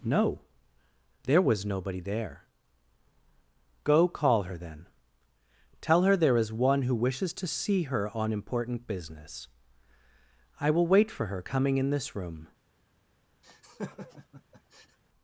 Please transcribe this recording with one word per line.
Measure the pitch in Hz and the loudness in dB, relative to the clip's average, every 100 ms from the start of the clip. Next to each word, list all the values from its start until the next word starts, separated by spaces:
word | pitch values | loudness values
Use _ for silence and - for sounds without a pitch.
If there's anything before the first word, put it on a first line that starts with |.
No; | 113 156 185 78 _ _ _ _ _ _ _ _ | 0 0 0 -2 _ _ _ _ _ _ _ _
there | - 156 | 2 2
was | 170 104 | 4 0
nobody | 101 98 92 92 | 0 -4 -4 -6
there. | 92 107 98 - _ _ _ _ _ _ _ _ _ _ _ _ _ _ | -4 -4 -6 -10 _ _ _ _ _ _ _ _ _ _ _ _ _ _
"Go | - 151 175 | 2 4 4
call | - 143 113 | 2 2 2
her, | 92 87 | 0 -8
then. | 85 78 90 _ _ _ _ _ _ _ _ _ | -10 -14 -18 _ _ _ _ _ _ _ _ _
Tell | - 170 | 2 4
her | 190 190 | 6 4
there | 156 120 | 4 4
is | 110 | 0
one | 113 127 139 | 0 2 2
who | 127 | 0
wishes | 117 123 131 185 | 0 0 -2 -6
to | - | -6
see | 180 - - 196 | -8 -6 -2 0
her | 143 123 104 113 | 0 -2 -2 -2
on | 110 | -2
important | 107 - 123 117 120 - | -2 -4 -4 -4 -6 -6
business. | 95 80 78 76 - - _ _ _ _ _ _ _ _ _ _ - | -8 -6 -14 -14 -16 -18 _ _ _ _ _ _ _ _ _ _ -2
I | 147 | 0
will | 160 170 | 2 4
wait | 196 214 | 4 4
for | - 98 | -2 -4
her | 95 | -4
coming | - - 139 135 | -2 0 2 2
in | 135 | 0
this | 143 - | -2 -4
room." | 101 87 82 78 _ _ _ _ _ _ _ _ _ - - - - 208 - - - - - _ - _ - - _ _ _ | -6 -6 -8 -14 _ _ _ _ _ _ _ _ _ -20 -20 -20 -12 -12 -12 -18 -20 -20 -20 _ -20 _ -20 -20 _ _ _